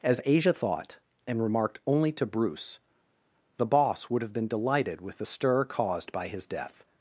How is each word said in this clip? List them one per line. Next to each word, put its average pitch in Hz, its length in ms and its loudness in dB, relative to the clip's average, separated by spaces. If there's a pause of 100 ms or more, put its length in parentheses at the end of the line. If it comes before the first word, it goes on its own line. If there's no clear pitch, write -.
As 127 220 4
Asia 160 260 4
thought, 92 460 -2 (320)
and 113 160 0
remarked 110 420 0
only 151 280 4
to 135 120 0
Bruce, 104 540 -4 (800)
the 120 80 2
boss 131 420 2
would 120 140 0
have 110 100 -8
been 110 160 -2
delighted 113 540 -2
with 98 180 -12
the - 80 -8
stir 131 400 0
caused 95 480 -4
by 90 160 -6
his 90 180 -8
death. - 380 -10 (180)